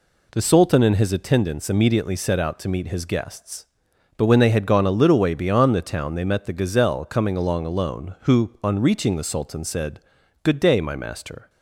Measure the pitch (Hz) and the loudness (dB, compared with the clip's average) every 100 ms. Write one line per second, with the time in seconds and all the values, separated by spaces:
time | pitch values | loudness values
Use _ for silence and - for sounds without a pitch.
0 | _ _ _ 113 - 160 180 139 113 101 | _ _ _ -6 2 4 6 4 4 2
1 | 101 95 - 131 90 76 - 101 117 113 | 0 -2 0 0 0 -4 -4 0 2 0
2 | 92 90 - 92 80 - 98 92 82 90 | -2 -6 -2 -2 -2 -6 -6 -6 -4 -8
3 | 85 90 - - - - _ _ _ _ | -6 -6 -6 -16 -18 -18 _ _ _ _
4 | _ - 110 120 117 110 98 101 98 101 | _ -2 4 6 6 2 2 2 2 4
5 | 165 143 92 78 90 107 131 104 - 82 | 4 4 2 0 0 2 4 2 -2 -6
6 | 73 82 92 101 - 85 92 113 113 65 | -4 -4 -2 -2 -4 -4 -2 2 0 -2
7 | 78 120 107 92 90 85 82 92 85 60 | -4 -4 -2 -2 -2 -2 -4 -4 -4 -6
8 | 87 95 - 123 110 _ 104 101 131 208 | -12 -6 0 2 0 _ -4 0 0 0
9 | 120 85 73 85 71 80 82 90 76 71 | -2 -2 -4 -6 -8 -10 -8 -6 -6 -10
10 | _ _ _ _ 156 143 180 117 76 71 | _ _ _ _ -2 2 2 2 -2 -8
11 | 57 - - - _ _ | -10 -12 -16 -18 _ _